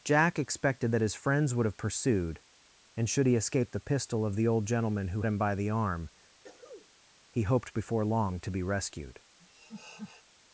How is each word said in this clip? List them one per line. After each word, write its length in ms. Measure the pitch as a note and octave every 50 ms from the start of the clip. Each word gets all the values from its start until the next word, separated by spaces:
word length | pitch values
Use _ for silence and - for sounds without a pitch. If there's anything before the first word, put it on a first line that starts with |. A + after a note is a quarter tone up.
| _
Jack 360 | - D3 D3 D#3+ F3 - -
expected 520 | C3+ - - - - C#3 B2+ - - A#2
that 100 | A#2 A2+
his 120 | A2 G#2 -
friends 400 | - - C#3 C#3 D3 D3+ C#3 B2
would 120 | A#2+ A2+
have 120 | G#2+ -
pursued, 640 | - - G#2+ - - - C#3 A2+ F#2+ F2 E2 D#2+ - _ _ _ _ _ _ _ _ _ _ _
and 100 | A2+ A#2
should 200 | G#2+ - C#3+ C3+
he 80 | B2+ A#2+
escape 360 | A2+ - - - C3+ A#2+ -
the 80 | - G2+
pistol 460 | - - D3 C3 - - B2 A2 A2
of 100 | G#2+ G2
the 120 | G#2+ A2+
old 180 | A2+ A2+ A2+ G#2
gentleman 440 | G2+ A#2+ A#2 A2+ A2 G#2+ G2+ G2 F2+
who 120 | F2 G#2+ G#2
him 120 | A2+ G#2+
by 180 | G2+ G#2+ G#2 G2+
the 140 | F#2+ G2+ G#2
arm, 400 | G#2+ A2+ A2 G2 F2 E2 E2 - _ _ - _ _ _ _ - - - - - - - - _ _ _ _ _ _ _ _ _
he 120 | _ B2+
hoped 320 | G#2+ F2+ C3 B2 - - -
before 300 | A2+ G#2 - A#2 A2 G#2+
long 360 | G#2+ A2+ A2+ G#2+ F#2+ F2+ F2
to 120 | - F#2+
be 120 | F2+ G2 F2+
rescued. 560 | F#2 G2+ G2 - - - D#2+ C#2+ C2 - - _ _ _ _ F3 - _ - - - A3 G3+ - - - - A3 - - - _ _ _ _ _ _